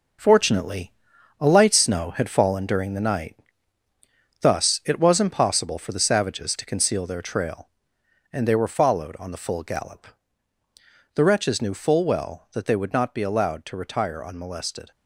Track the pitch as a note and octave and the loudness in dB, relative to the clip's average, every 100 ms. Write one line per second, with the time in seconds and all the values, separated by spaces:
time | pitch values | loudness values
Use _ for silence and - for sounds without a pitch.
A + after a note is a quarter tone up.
0 | _ _ G#3+ G#3+ - G2 E2+ G2 F2 _ | _ _ 6 6 6 0 -2 -8 -10 _
1 | _ _ _ _ D3 F#3 G#3+ - - F2+ | _ _ _ _ 6 6 6 4 2 0
2 | E2+ - A2+ - F#2+ F#2+ F#2+ G2 G2 G2 | -2 -4 0 2 2 0 -2 -2 -2 -2
3 | A2 G2 E2 _ _ _ _ _ _ _ | -2 -2 -4 _ _ _ _ _ _ _
4 | _ _ _ _ D3 F2 - - - C#3+ | _ _ _ _ 2 2 0 -2 -4 2
5 | E3+ F3 G3+ - A2 - E2+ E2 - F#2+ | 4 4 0 2 2 2 -4 -8 -8 -4
6 | - A2 F#2+ - - - - F#2+ - G2+ | 2 2 0 -6 -8 -8 -6 -2 0 -2
7 | F2+ F2+ - A2+ E2+ D2 - _ _ _ | -4 -8 -4 -4 -4 -8 -18 _ _ _
8 | _ _ _ - A2+ A2+ A2+ - C#3+ F#2+ | _ _ _ -4 0 2 0 2 2 2
9 | D2+ - F#2 F2 - E2+ D#2 F2 - - | -4 -12 -12 -10 -6 -6 -4 -8 -8 -16
10 | - _ _ _ _ _ _ _ _ _ | -20 _ _ _ _ _ _ _ _ _
11 | _ - D#3 G3+ - G#2+ G#2+ F#2+ - D#3 | _ 2 4 4 0 -2 -4 -2 0 2
12 | F3+ F2+ - E2 _ A#2 G#2 G#2+ F#2+ B2+ | 2 -2 -4 -14 _ -6 -2 -2 0 -2
13 | B2 B2 G2 G#2+ F#2 D#2 - F#2+ F2+ - | -2 -4 -2 0 0 -4 -10 -12 -6 -4
14 | G2 D#2 E2 F2+ F2+ E2+ - - - _ | -4 -6 -12 -12 -10 -8 -10 -12 -20 _